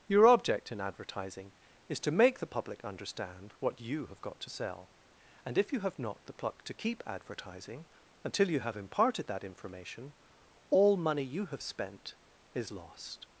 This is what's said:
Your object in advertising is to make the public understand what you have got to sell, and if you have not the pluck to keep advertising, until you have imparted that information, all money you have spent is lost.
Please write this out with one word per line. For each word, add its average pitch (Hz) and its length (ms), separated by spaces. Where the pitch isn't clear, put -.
Your 208 200
object 220 440
in 104 100
advertising 98 720
is 151 140
to 151 100
make 226 280
the 156 80
public - 360
understand 95 760
what 127 220
you 123 260
have - 140
got - 200
to - 80
sell, 92 400
and 123 120
if 202 160
you 247 80
have 190 160
not - 280
the - 80
pluck - 300
to - 100
keep 226 340
advertising, 101 760
until 190 260
you 151 100
have 113 180
imparted 196 500
that 98 160
information, 95 720
all 202 280
money 156 260
you 143 240
have 135 140
spent - 540
is 117 180
lost. - 540